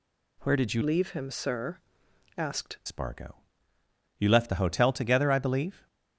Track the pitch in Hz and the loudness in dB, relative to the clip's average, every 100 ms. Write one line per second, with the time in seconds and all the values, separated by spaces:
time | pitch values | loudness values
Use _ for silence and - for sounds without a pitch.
0 | _ _ _ _ 139 139 117 117 147 165 | _ _ _ _ 0 2 2 0 0 0
1 | 185 156 135 - 151 120 127 180 _ _ | -2 -6 -8 -6 -4 -4 -6 -10 _ _
2 | _ _ _ - 151 - - - - - | _ _ _ -6 -6 -6 -12 -16 -14 -8
3 | 64 - - - _ _ _ _ _ _ | -8 -8 -14 -16 _ _ _ _ _ _
4 | _ _ 104 117 - 92 92 - 127 - | _ _ 6 6 4 0 0 4 2 2
5 | 113 127 143 135 131 131 165 - _ _ | 0 2 2 0 0 -2 -4 -8 _ _
6 | _ | _